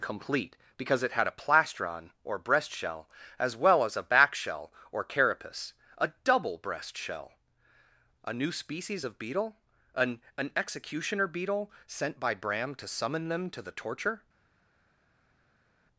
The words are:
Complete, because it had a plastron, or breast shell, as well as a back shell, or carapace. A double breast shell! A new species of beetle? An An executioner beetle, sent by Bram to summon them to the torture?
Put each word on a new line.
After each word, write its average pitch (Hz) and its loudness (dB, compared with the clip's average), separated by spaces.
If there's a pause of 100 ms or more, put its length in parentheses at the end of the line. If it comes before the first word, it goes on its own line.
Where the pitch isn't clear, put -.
Complete, 113 -4 (200)
because 127 2
it 123 0
had 110 2
a 92 -6
plastron, 87 2 (140)
or 101 -4
breast 131 0
shell, 82 -6 (300)
as 123 0
well 147 6
as 107 -4
a 98 -2
back 135 8
shell, 78 -6 (200)
or 104 -2
carapace. - 0 (240)
A 156 0 (100)
double 165 2
breast 87 -8
shell! 76 -8 (920)
A 110 -6
new 135 -2
species 160 -6
of 117 -8
beetle? 180 -4 (400)
An 123 0 (160)
An 139 -4
executioner 190 -2
beetle, 196 -4 (160)
sent - -4
by 120 0
Bram 110 -2
to 107 -12
summon 160 -2
them 170 -4
to 135 -10
the 92 -12
torture? 190 -6 (1800)